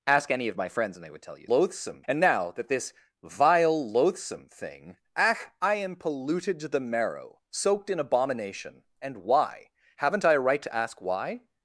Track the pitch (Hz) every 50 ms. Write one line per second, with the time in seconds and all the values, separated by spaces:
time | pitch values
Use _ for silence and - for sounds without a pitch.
0 | _ 139 143 143 - - 131 127 123 110 92 92 92 90 - 120 113 101 90 90
1 | 82 78 73 76 - - 71 73 76 - 117 139 185 208 - - - - 76 67
2 | - - 139 151 185 175 131 104 90 87 - - 113 _ 135 127 - - _ _
3 | _ _ _ _ - 82 82 98 139 156 175 170 165 160 160 156 143 110 104 120
4 | 139 156 147 - - - 92 73 67 _ - - - 78 71 69 71 85 92 _
5 | _ _ _ - 190 220 226 - - - _ _ 180 196 214 208 196 185 180 180
6 | - 165 147 135 131 143 170 180 170 208 185 151 151 156 151 139 131 120 117 113
7 | 113 95 76 69 64 - - _ _ _ - - - 196 202 208 202 - 190 165
8 | 143 117 131 123 131 135 131 117 104 98 95 - - 73 67 64 _ _ _ _
9 | 131 139 131 101 85 104 127 151 135 - - 101 - _ _ _ _ _ _ -
10 | 143 143 185 208 185 170 156 139 127 127 139 147 - - - 113 113 113 - -
11 | 90 92 92 95 120 160 226 247 _ _ _ _